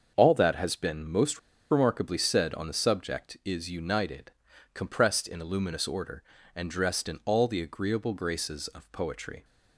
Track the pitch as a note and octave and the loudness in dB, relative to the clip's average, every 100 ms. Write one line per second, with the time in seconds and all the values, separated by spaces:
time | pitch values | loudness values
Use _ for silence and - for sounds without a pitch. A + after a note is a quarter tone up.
0 | _ - C3 D#3 F2 D#2 F2 - F2 D#2 | _ 6 8 8 4 2 -4 -2 -4 -4
1 | D#2 F2+ C#3+ - _ _ _ D3 B2 - | -2 2 2 -2 _ _ _ 4 4 2
2 | F#2 F2 - - D#2+ E2 D#2+ - A#2 G2 | -4 -2 2 2 2 -4 -6 0 2 2
3 | - C2 _ - G2 F2+ F2 F2 E2+ G#2+ | -2 -8 _ -12 -6 -6 -6 -6 -2 -2
4 | G2 C2 - _ _ - _ - G2 - | -2 -8 -16 _ _ -20 _ -8 -8 2
5 | A2 - - E2+ E2 G2 F#2 D#2+ - F2+ | 2 2 -4 -10 -4 -2 -2 -4 -4 -4
6 | F2 B1 _ - - E2+ F2 E2 F#2 - | -6 -12 _ -20 -14 -8 -6 0 0 0
7 | - D#2 - A2 A#2+ F#2 E2 - G2 A2 | -6 -6 0 2 2 0 -4 -4 -2 0
8 | A#2 G2 F2 E2 - D2+ - - _ - | -2 -2 -4 -2 -6 -8 -12 -14 _ -6
9 | E2 C#2+ - - _ _ _ | -6 -4 -12 -14 _ _ _